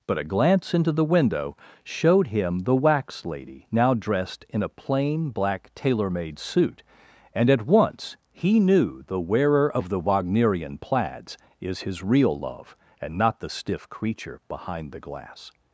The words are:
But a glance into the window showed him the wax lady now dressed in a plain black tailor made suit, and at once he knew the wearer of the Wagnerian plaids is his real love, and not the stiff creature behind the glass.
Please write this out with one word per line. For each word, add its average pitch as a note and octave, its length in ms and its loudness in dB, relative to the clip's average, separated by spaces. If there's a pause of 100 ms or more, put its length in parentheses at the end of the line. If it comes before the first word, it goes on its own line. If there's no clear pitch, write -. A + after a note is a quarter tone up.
But F#2 100 -2
a D2+ 60 -6
glance A#2+ 500 0
into E3+ 180 2
the D#3 140 0
window G2+ 500 0 (280)
showed F3 440 2
him F#2 320 0
the B2 160 2
wax C#3+ 500 0
lady C2+ 460 -10
now B2 220 4
dressed G2+ 560 -2
in G#2+ 140 -2
a F2 60 -2
plain C#3+ 600 -2
black G2 460 -4
tailor A2 340 0
made E2+ 300 -4
suit, - 440 0 (500)
and A#2+ 160 2
at B2+ 160 4
once E3+ 520 2 (140)
he G#3+ 280 2
knew D3 440 4
the F#2 160 -2
wearer C#3+ 520 2
of F#2+ 180 -4
the F#2+ 100 -2
Wagnerian F#2 800 0
plaids F2+ 580 -4 (220)
is F#2 220 -6
his F#2 220 -8
real G#2 360 2
love, C2+ 380 -10 (260)
and D#2 160 -6
not A2+ 220 2
the - 100 -8
stiff - 400 -6
creature G#2+ 580 -6
behind D#2 440 -8
the - 80 -12
glass. - 520 -14 (220)